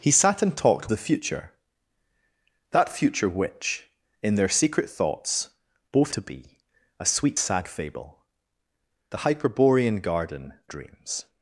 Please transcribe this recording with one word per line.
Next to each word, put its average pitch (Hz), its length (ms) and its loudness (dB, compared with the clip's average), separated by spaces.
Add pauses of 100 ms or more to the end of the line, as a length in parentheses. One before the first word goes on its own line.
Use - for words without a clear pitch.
He - 80 4
sat 196 320 4
and 202 160 0
talked - 320 2
the 110 100 0
future - 540 -4 (1200)
that 175 160 4
future - 400 0
which - 640 -4 (340)
in 104 120 2
their 101 120 4
secret - 420 0
thoughts - 600 -4 (420)
both 143 220 4
to - 80 -6
be - 360 -16 (400)
a - 60 -10
sweet - 360 0
sad 92 300 -2
fable 71 520 -10 (920)
the - 80 -8
hyperborean 131 840 2
garden 80 540 -6 (120)
dreams. - 600 -14 (160)